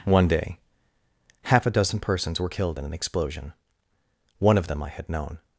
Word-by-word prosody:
One 95 -2 +6
day 80 -1 -1 0.9
half 125 0 +5
a - - +3
dozen 105 0 +2
persons 90 -5 -2
were 90 0 -2
killed 90 -5 -4
in 70 - -8
an 70 - -9
explosion. - - -4 0.9
One 105 +1 +6
of 90 -4 +1
them 75 -2 -5
I 70 - -7
had - - -13
known. 80 +1 -6
90 Hz, 185 wpm, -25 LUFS, 80-100 Hz, 0.9 s, One